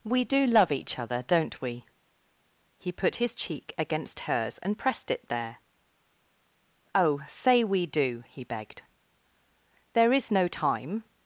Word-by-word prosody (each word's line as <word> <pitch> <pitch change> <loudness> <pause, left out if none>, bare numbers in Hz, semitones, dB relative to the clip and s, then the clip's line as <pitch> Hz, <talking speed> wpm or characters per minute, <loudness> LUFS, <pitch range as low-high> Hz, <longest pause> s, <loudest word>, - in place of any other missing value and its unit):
We 250 +3 +1
do 275 +1 +2
love 215 -8 +6
each 140 - -2
other, 120 0 -4
don't 165 +4 +1
we?" 120 -2 -6 0.9
He 180 - -5
put 180 - 0
his 240 0 0
cheek - - -5
against - - -2
hers - - -1
and 205 +1 -3
pressed 265 - 0
it - - -4
there. 115 0 -4 1.4
"Oh, 155 -7 +3
say 250 -2 +4
we 195 -4 +1
do," 135 -6 -1
he 130 - -11
begged. 115 -4 -9 1.1
"There 230 +1 +6
is 265 -3 +3
no 190 -3 +4
time. 180 - -2
180 Hz, 145 wpm, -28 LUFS, -, 1.4 s, love